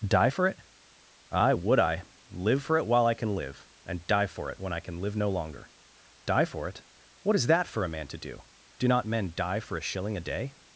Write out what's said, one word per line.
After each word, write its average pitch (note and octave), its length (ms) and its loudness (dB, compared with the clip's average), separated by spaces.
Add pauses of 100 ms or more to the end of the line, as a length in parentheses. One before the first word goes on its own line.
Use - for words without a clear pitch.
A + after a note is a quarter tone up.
"Die G2+ 260 6
for F#3 160 2
it? F#3 120 -2 (720)
Aye, G#2+ 220 4
would A2 280 4
I. E2 240 0 (280)
Live G#2 320 0
for D#3+ 140 0
it F#2 100 -2
while A#2+ 180 4
I A#2 100 2
can A2 200 -2
live; C#2+ 320 -6 (180)
and F2 220 -8
die G#2 200 2
for D2+ 220 -8
it C2+ 120 -10
when F#2 120 -6
I E2+ 80 -4
can E2+ 220 -8
live G#2 140 -4
no G#2 120 0
longer. D#2+ 440 -4 (520)
Die A2+ 200 2
for D#2+ 240 -4
it! - 160 -10 (380)
What G#3 140 2
is A#2+ 120 2
that E3 180 4
for G#2+ 180 -2
a F2 60 -2
man D#2 160 -6
to D#2 120 -12
do? C2 240 -10 (360)
Do B2 100 2
not B2 180 2
men G#2+ 280 -2
die F#2 240 -2
for G2 180 -6
a D#2 60 -4
shilling G2 340 -4
a E2+ 40 -4
day? F2 360 -6 (180)